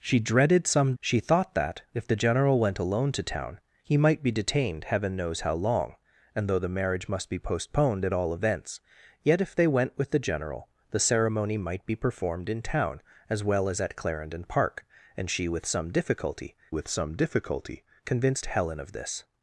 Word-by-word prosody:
She 125 - +4
dreaded 135 +11 +5
some; 135 -3 +4
she 120 -2 +2
thought 170 - +3
that, - - -2
if 120 -1 -5
the 115 - +2
general 130 +4 +4
went 100 -4 +1
alone 105 +10 0
to - - -2
town, - - -6 0.2
he 145 - +3
might 155 0 +5
be 125 - +3
detained 110 - 0
Heaven 100 -3 -1
knows 85 -3 -3
how - - -1
long; - - 0 0.4
and 105 -2 -2
though 95 -1 +3
the 90 0 -3
marriage 95 0 -1
must 95 -2 -4
be 90 - -4
postponed 110 - 0
at 95 0 +1
all 90 -2 0
events, 105 +4 -2 0.4
yet 165 +6 +5
if 185 - -6
they 170 -1 +5
went 130 -4 +3
with 140 - 0
the 150 - +3
general, 75 - -5 0.2
the - - -1
ceremony 110 -2 +3
might 90 0 -6
be 110 - -2
performed 90 -8 -3
in 115 +1 -3
town 110 - -2 0.3
as 105 -1 -2
well 100 -2 +2
as 90 - -2
at - - -3
Clarendon 80 +1 -6
Park; - - -1 0.3
and 95 -2 -4
she 85 0 0
with 85 -1 -4
some 85 0 -1
difficulty - - -2 0.2
with - - -5
some 75 +2 -2
difficulty - - -2 0.2
convinced 130 +2 +1
Helen 80 -3 -1
of - - -10
this. - - -6
105 Hz, 195 wpm, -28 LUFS, 90-130 Hz, 0.4 s, dreaded